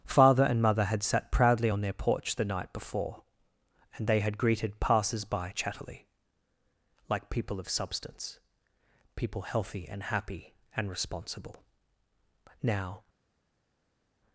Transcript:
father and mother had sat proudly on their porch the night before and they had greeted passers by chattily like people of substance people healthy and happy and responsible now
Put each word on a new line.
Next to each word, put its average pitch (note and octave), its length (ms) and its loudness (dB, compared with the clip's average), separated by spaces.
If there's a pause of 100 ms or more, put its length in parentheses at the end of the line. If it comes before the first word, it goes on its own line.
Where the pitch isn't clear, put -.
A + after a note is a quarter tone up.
father C3+ 380 8
and B2 180 2
mother G#2+ 240 4
had G#2 180 -2
sat - 280 0
proudly A#2+ 380 6
on G#2 140 0
their G2 120 -2
porch - 440 -2
the G#2+ 100 0
night G2 260 -4
before - 520 -8 (720)
and A2 100 -6
they G#2+ 140 4
had G#2+ 180 -2
greeted A2+ 420 0
passers G#2+ 440 0
by F2+ 320 -6
chattily - 500 -8 (1000)
like G2+ 220 -4
people G#2 300 -4
of F#2 100 -10
substance - 720 -8 (760)
people G#2+ 260 -4
healthy G2 460 -6
and G2+ 160 -8
happy - 500 -6 (220)
and G#2+ 140 -4
responsible - 760 -10 (1000)
now G2 420 -2 (1300)